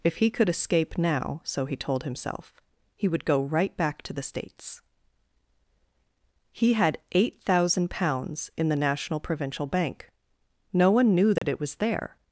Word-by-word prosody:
If 170 -1 +1
he 225 - +4
could 225 -3 +2
escape 165 -1 0
now, 160 -3 -1
so 135 - -3
he 140 +1 -4
told 130 -1 -3
himself, 130 -3 -8 0.3
he 200 - 0
would 165 -2 -2
go 140 -3 +3
right 160 +7 0
back 150 -4 -2
to - - -9
the 140 - -5
States. - - -9 1.7
He 235 0 +3
had 165 -8 +2
eight 190 +7 +2
thousand 175 -1 +3
pounds 150 -3 -3
in 160 -1 +1
the 150 - +2
National 145 +2 -1
Provincial 145 -3 -4
Bank; 170 0 -3 0.6
no 180 +1 +6
one 230 -1 +6
knew 205 +4 +5
that - - -1
it - - -1
was 150 -2 -5
there. 220 +2 -2
165 Hz, 165 wpm, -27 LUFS, 145-185 Hz, 1.7 s, no